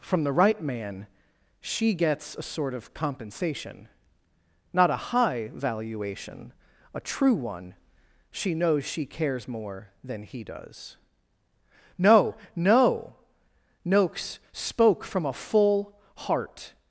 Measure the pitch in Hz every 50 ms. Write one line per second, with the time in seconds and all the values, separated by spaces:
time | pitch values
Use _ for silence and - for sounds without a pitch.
0 | - - 190 170 151 143 135 156 185 214 214 - 170 143 127 117 110 101 98 95
1 | 104 _ _ _ _ _ _ _ _ _ _ _ - - - - 220 226 202 156
2 | 170 156 147 143 - - - - - - - 165 147 135 123 123 - - _ -
3 | 151 147 131 - 117 104 - - 180 165 139 - - 107 101 95 107 - _ _
4 | _ _ _ _ _ _ _ _ _ _ _ _ _ _ - 180 180 160 135 113
5 | - - 240 247 247 180 131 120 110 110 - - 139 127 113 110 110 110 110 107
6 | 101 101 98 - - - 95 92 95 - - _ _ _ _ _ _ _ - -
7 | - - - - 269 269 233 156 123 110 95 87 92 90 92 _ _ _ _ _
8 | _ _ _ _ _ _ - - - 196 165 160 175 170 156 147 135 - - 165
9 | 143 - - - 160 143 131 123 113 - 120 113 107 101 98 95 104 - _ _
10 | - 123 120 104 104 101 - 123 110 110 104 - - - - - - - - _
11 | _ _ _ _ _ _ _ _ _ _ _ _ _ _ _ _ _ _ _ -
12 | 180 196 226 214 143 110 - - - - _ 170 170 190 220 254 262 190 117 -
13 | - - - _ _ _ _ _ _ _ _ _ _ _ _ _ _ 175 190 202
14 | 196 165 - - - - - - _ _ - - - - - - 226 226 190 214
15 | - - - 190 160 139 127 - - - - 214 208 208 202 202 202 202 - _
16 | _ _ _ - - - 170 135 101 - - - - - _ _ _ _